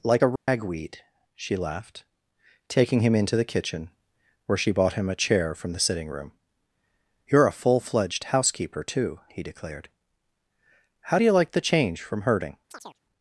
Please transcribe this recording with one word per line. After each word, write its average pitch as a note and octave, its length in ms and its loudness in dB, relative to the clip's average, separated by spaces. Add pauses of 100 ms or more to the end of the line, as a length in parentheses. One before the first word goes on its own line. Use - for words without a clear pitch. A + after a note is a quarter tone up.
"Like A#2+ 200 4
a C#3 60 6
ragweed," G#2+ 720 -4 (360)
she - 200 -4
laughed, E2+ 480 -8 (640)
taking B2 340 2
him A2+ 140 4
into G#2+ 200 0
the A2+ 100 0
kitchen, E2 440 -6 (560)
where G2+ 120 0
she - 140 0
bought F#2 220 2
him G2 160 -2
a F#2+ 60 -4
chair E2+ 400 0
from F2 180 -8
the E2+ 60 -10
sitting E2 280 -2
room. C#2+ 260 -10 (920)
"You're C#3 200 6
a G2 40 2
full B2 280 2
fledged G2+ 460 -2
housekeeper, - 580 -2
too," G#2 360 -4 (100)
he - 140 -10
declared. - 460 -12 (1120)
"How - 180 0
do A3+ 60 4
you A3+ 80 4
like F3+ 220 2
the F3 80 0
change A2 400 0
from G#2+ 220 -8
herding?" F2+ 340 0 (640)